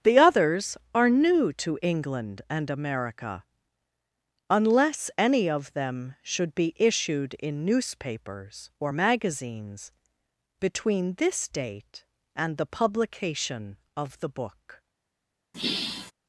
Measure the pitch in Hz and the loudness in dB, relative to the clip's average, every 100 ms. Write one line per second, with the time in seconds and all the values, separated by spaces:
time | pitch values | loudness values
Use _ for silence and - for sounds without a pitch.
0 | 220 247 330 247 151 175 - - _ 233 | 6 8 8 8 2 0 -4 -12 _ 4
1 | 240 254 330 349 202 - - 156 175 165 | 6 6 6 6 2 0 -4 0 0 0
2 | 143 131 107 98 - 156 147 143 147 131 | -2 -4 -4 -10 -6 -4 -2 -4 -2 -2
3 | 120 - 117 95 _ _ _ _ _ _ | -4 -6 -8 -8 _ _ _ _ _ _
4 | _ _ _ _ _ 208 220 240 302 294 | _ _ _ _ _ 2 6 6 4 0
5 | - - 226 277 175 151 139 143 131 127 | -8 0 2 4 2 -2 -4 -4 -4 -4
6 | 127 - - - 170 - 165 - 226 - | -8 -14 -8 -4 -2 0 -2 2 2 2
7 | - 143 135 - 143 147 170 254 - - | -2 -2 -4 -6 -6 -4 0 0 0 -8
8 | 135 110 - 98 98 - - _ 147 143 | -8 -8 -8 -12 -12 -18 -20 _ -4 0
9 | 202 240 196 143 123 110 104 101 - _ | 2 2 -2 -4 -10 -10 -12 -14 -18 _
10 | _ _ _ _ _ _ 190 - 226 202 | _ _ _ _ _ _ -4 -2 -2 0
11 | 180 185 339 - - 151 123 101 _ - | -2 -2 -2 -2 -6 -6 -8 -10 _ -20
12 | _ _ _ - 160 151 - - 226 214 | _ _ _ -6 -4 -4 -6 -2 -2 0
13 | 226 - 185 147 - 123 104 101 _ - | -4 -4 -6 -6 -6 -8 -10 -16 _ -8
14 | 143 - 156 135 113 _ - - _ _ | -8 -8 -10 -8 -10 _ -20 -20 _ _
15 | _ _ _ _ _ - - - - - | _ _ _ _ _ -8 -6 -4 -6 -10
16 | - _ | -14 _